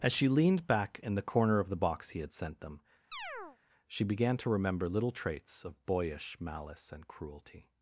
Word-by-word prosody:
As 125 - +5
she 135 +2 +5
leaned 165 +6 +5
back 105 - +1
in 105 - -2
the 100 - 0
corner 110 0 +4
of 100 -1 -1
the 100 - -2
box 85 - -1
he - - -6
had - - -9
sent - - -7
them, 75 -1 -13 1.1
she 110 - -1
began 120 +4 +2
to - - -3
remember 95 -4 +1
little 110 +6 +1
traits - - -6
of - - -13
boyish 85 -6 -3
malice 75 -3 -9
and 75 +2 -15
cruelty. 75 -3 -15
100 Hz, 190 wpm, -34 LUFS, 85-120 Hz, 1.1 s, As